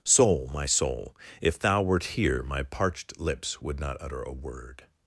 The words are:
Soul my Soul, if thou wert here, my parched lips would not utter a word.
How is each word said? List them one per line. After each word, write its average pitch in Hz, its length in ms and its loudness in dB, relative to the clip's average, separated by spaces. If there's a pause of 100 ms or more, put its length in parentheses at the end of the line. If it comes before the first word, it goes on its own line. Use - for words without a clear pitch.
Soul 80 500 6
my 71 140 -4
Soul, 62 500 -2 (260)
if - 160 2
thou 101 240 2
wert 92 220 2
here, 65 380 0
my 67 200 -4
parched - 580 -4
lips - 420 -4
would 71 200 -6
not 71 200 -4
utter 65 220 -8
a 65 100 -8
word. 64 520 -12 (220)